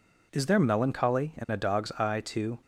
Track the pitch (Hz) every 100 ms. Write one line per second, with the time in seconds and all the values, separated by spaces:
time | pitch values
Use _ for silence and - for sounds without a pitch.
0 | _ _ _ 143 135 208 127 107 135 -
1 | 123 127 151 - 113 104 101 101 107 -
2 | 107 107 - 110 107 120